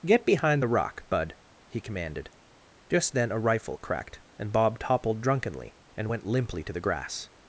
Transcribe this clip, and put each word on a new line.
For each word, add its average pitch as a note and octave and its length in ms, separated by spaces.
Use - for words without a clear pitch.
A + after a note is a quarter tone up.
"Get F3+ 220
behind D3+ 380
the A#2+ 80
rock, - 400
Bud," E2 260
he A2+ 140
commanded. E2 480
Just E3+ 260
then A#2+ 180
a A2 80
rifle A2+ 400
cracked, - 420
and G#2+ 160
Bob A2+ 240
toppled A2+ 460
drunkenly F#2+ 520
and A2 140
went A2+ 180
limply A2 380
to - 80
the F2 100
grass. - 480